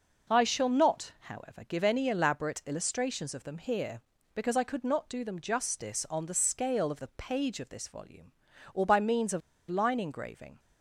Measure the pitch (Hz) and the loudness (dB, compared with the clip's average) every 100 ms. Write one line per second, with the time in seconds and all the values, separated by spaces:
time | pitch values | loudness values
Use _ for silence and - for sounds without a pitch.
0 | _ _ _ 233 233 - 254 254 311 - | _ _ _ 4 4 2 2 6 6 4
1 | - - - - - - 113 170 202 240 | -10 -16 -12 -12 -12 -18 -6 2 2 4
2 | 262 196 156 147 151 - - 147 - - | 2 4 2 2 -2 -4 -6 -4 -2 -2
3 | 254 - 147 135 - 156 - 226 123 117 | -2 -2 -8 -8 -10 -10 -4 -2 -2 -6
4 | _ _ _ - 240 240 247 277 247 294 | _ _ _ -4 0 2 0 -2 0 0
5 | - 247 220 180 175 240 - - 107 107 | -2 -6 -6 -6 -2 -2 -2 -6 -6 -6
6 | - 160 165 175 - - 254 240 156 147 | -4 -4 -2 0 0 0 0 2 0 -2
7 | 131 - - 262 277 202 135 - - 110 | -8 -12 -4 -2 -2 -4 -10 -10 -10 -12
8 | - - 87 _ _ - - 185 190 208 | -14 -20 -20 _ _ -20 -8 -2 4 4
9 | 208 233 220 180 - _ - 180 226 254 | 4 0 0 -2 -6 _ -4 0 0 0
10 | 170 127 120 - 67 - _ _ | -4 -8 -10 -12 -18 -20 _ _